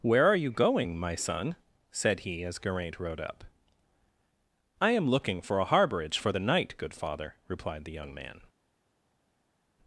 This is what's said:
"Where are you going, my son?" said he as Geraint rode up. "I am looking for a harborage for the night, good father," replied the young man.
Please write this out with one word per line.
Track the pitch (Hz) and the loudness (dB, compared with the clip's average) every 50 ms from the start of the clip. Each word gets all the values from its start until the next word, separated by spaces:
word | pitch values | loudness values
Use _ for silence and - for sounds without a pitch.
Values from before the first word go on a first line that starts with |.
"Where | - 120 113 127 151 | 4 6 6 8 8
are | 190 214 | 6 6
you | 185 151 135 | 4 2 -2
going, | 110 - 156 220 269 208 110 87 85 | 2 4 4 4 4 2 0 0 -2
my | 85 87 87 85 | -2 -2 -2 -2
son?" | - - - 85 82 98 151 175 _ _ _ _ _ _ _ | -2 -2 -4 -2 -2 -2 -4 -6 _ _ _ _ _ _ _
said | - - - 110 98 90 | -10 0 2 2 2 2
he | - 98 87 82 | -2 -8 -6 -6
as | 90 87 90 - | -6 -6 -8 -4
Geraint | - 101 92 92 87 82 80 - | -4 -2 -2 -2 -4 -6 -6 -6
rode | 90 82 80 78 | -6 -6 -6 -6
up. | 78 - - _ - - _ _ _ _ _ _ _ _ _ _ _ _ _ _ _ _ _ _ _ _ _ _ _ _ _ _ | -6 -8 -8 _ -18 -20 _ _ _ _ _ _ _ _ _ _ _ _ _ _ _ _ _ _ _ _ _ _ _ _ _ _
"I | 185 220 | 2 2
am | 240 226 165 127 | 4 4 4 4
looking | 123 139 - - 95 87 | 2 2 2 0 -4 -4
for | - - 104 98 | -2 0 0 2
a | 95 | 2
harborage | - 151 185 202 147 107 87 78 78 - - | 4 4 4 4 4 2 -4 -4 -4 -6 -2
for | - 107 | 0 0
the | 92 95 | 0 2
night, | 95 110 160 185 - - - | 0 2 2 0 0 -4 -8
good | - - 78 - | -8 -8 -10 -8
father," | - - 78 73 71 78 76 - _ _ - | -6 -6 -6 -4 -6 -8 -10 -12 _ _ -10
replied | 92 82 - 87 78 78 78 | -10 -6 -6 -8 -8 -6 -10
the | 80 80 78 | -10 -10 -10
young | 73 71 69 | -10 -10 -12
man. | 71 67 - - - - _ _ _ _ _ _ _ _ _ _ _ _ _ _ _ _ _ _ _ _ _ _ _ _ _ _ _ _ | -12 -14 -14 -16 -18 -20 _ _ _ _ _ _ _ _ _ _ _ _ _ _ _ _ _ _ _ _ _ _ _ _ _ _ _ _